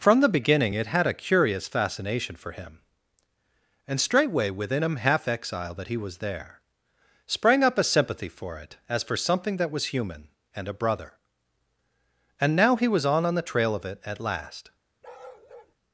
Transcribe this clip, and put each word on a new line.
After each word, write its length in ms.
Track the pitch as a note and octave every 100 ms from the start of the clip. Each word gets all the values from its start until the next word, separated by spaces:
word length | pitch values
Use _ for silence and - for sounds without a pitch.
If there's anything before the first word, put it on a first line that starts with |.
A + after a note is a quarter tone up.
From 180 | G3+ A#3+
the 160 | C#4
beginning 380 | E3 A#2+ D3 A2+
it 140 | G#2 A2+
had 200 | E3+ D3+
a 140 | -
curious 480 | - F#3 C3+ F#2+ -
fascination 680 | B2 G2+ - G2 A#2+ - E2
for 160 | F2+
him, 280 | - - D#2+ _ _ _ _ _ _ _ _ _ _ -
and 140 | C3+
straightway 500 | - B3+ D4+ D#3+ G2+
within 320 | F#2+ G#2 C3+
him 140 | D#3+ C#3+
half 320 | A#2+ D3+ -
exile 460 | A#2 - F#2+ F2
that 140 | F2+ F#2
he 100 | A#2
was 220 | G2+ -
there 420 | G#2 F2 C#2+ - _ _ _ _ _ _ -
sprang 360 | - - C4+
up 160 | C4 B3
a 60 |
sympathy 460 | - D3+ C3+ G#2+ F2+
for 280 | - F#2 D#2
it 200 | D#2 - -
as 160 | A#2
for 140 | - A2+
something 400 | - F#3 G#3 F#3+
that 120 | E3
was 180 | D3 -
human 420 | C3 G#2 D2+ D2 _ _ G#2+
and 140 | F#2+
a 100 | G2
brother. 400 | A2+ G#2+ D#2+ _ _ _ _ _ _ _ _ _ _ _ _ _
And 160 | D3 D#3
now 220 | A3+ A#3+
he 100 | A#3+
was 160 | G3
on 220 | C#3 D#3 E3+
on 80 |
the 160 | F3 E3
trail 260 | B2 A2+ G#2
of 80 |
it 160 | F#2 G2+ G#2
at 160 | G#2
last. 480 | A2+ F2 - - - _ _ _ - - - - - A#4+ - _ _